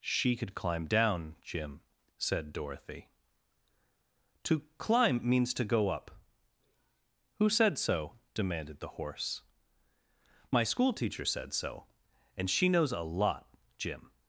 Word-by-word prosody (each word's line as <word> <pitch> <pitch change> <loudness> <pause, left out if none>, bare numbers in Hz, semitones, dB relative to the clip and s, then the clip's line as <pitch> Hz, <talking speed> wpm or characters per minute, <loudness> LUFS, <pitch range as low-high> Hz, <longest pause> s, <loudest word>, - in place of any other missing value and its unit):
"She 125 -2 +2
could 115 -5 -7
climb 85 -3 -2
down, 95 -8 +2
Jim," 75 -4 -7 0.4
said 75 -1 -1
Dorothy. 70 -2 -9 1.3
"To 155 -2 +1
climb 225 - +4
means 125 0 +3
to 125 - 0
go 105 -2 +2
up." - - -6 1.2
"Who 215 0 +4
said 220 -1 +5
so?" 80 +6 -1 0.2
demanded 80 -7 -3
the - - -8
horse. - - -5 1.1
"My 120 -2 +5
school 250 - +3
teacher 120 - -4
said - - -1
so; - - -3 0.5
and 95 0 -2
she 180 - +5
knows 170 -7 +4
a 85 - -2
lot, 90 +6 -1 0.3
Jim." - - -6
110 Hz, 125 wpm, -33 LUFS, 85-135 Hz, 1.3 s, said